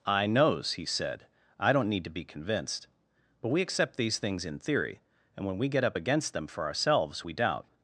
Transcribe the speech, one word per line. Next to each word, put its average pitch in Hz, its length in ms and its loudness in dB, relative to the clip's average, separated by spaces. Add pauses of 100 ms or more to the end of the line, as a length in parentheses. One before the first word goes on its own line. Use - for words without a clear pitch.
"I 101 200 2
knows," 107 480 4
he 85 120 -8
said. 69 400 -4 (340)
"I 110 140 4
don't 127 160 4
need 101 140 0
to 85 60 -8
be 82 140 -6
convinced. 82 640 -6 (540)
But 117 80 -2
we 160 120 2
accept 175 360 -2
these 113 220 0
things 95 260 -2
in 73 140 -8
theory 82 400 -2 (360)
and 98 100 -6
when 95 120 -2
we 135 120 0
get 131 160 2
up 107 100 0
against 127 400 0
them 82 140 -4
for 85 180 -6
ourselves 80 600 0
we 85 100 -8
doubt. 80 340 0 (160)